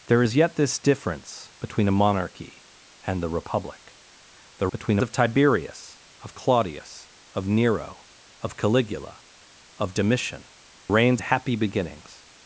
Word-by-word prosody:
There 120 +1 +5
is 120 +1 +1
yet 165 +2 +4
this 145 -3 +2
difference 135 - -2
between 105 - -1
a - - +3
monarchy 100 -3 0 0.4
and 95 -2 -3
the 85 - -3
republic; 85 0 -6 0.6
the 95 - 0
between 105 +2 -1
of 120 - -1
Tiberius, 135 +4 +1 0.2
of - - -15
Claudius, - - -1 0.2
of 95 -1 -5
Nero, 110 -1 0 0.4
of - - -7
Caligula, 115 +1 -1 0.6
of 100 -3 -4
Domitian, 110 +5 0 0.4
reigns 115 +2 +4
happy 130 +2 0
beginnings. 95 -9 -5
110 Hz, 125 wpm, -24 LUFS, 95-125 Hz, 0.6 s, There